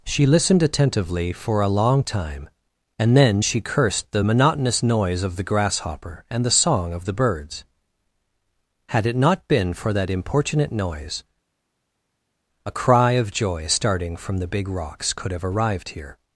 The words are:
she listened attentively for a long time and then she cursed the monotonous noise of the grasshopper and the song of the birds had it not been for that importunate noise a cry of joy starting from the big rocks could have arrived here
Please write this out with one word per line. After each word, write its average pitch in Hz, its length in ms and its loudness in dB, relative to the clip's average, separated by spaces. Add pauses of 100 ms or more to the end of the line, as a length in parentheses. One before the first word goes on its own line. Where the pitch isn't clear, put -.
she - 220 0
listened 165 380 4
attentively 90 680 0
for 107 280 -2
a 101 80 2
long 117 340 2
time 73 460 -6 (500)
and 117 180 6
then 110 240 6
she 107 220 -2
cursed - 500 -2
the 101 140 0
monotonous 127 580 2
noise 101 400 0
of 95 140 -4
the 98 80 -6
grasshopper 95 880 -4
and 117 120 -2
the 123 60 0
song 95 440 2
of 87 120 -8
the 104 80 -4
birds 95 500 -2 (1200)
had 110 180 0
it 117 100 0
not 147 320 2
been 92 280 2
for 110 180 -2
that 98 160 0
importunate 143 640 -2
noise 85 520 -6 (1400)
a 101 60 -8
cry 123 400 4
of 120 200 0
joy 85 360 -4
starting 87 480 -2
from 98 220 -6
the 90 100 -2
big 98 220 -4
rocks 85 440 -6
could - 200 -6
have 87 120 -6
arrived 98 460 -2
here 76 280 -14 (180)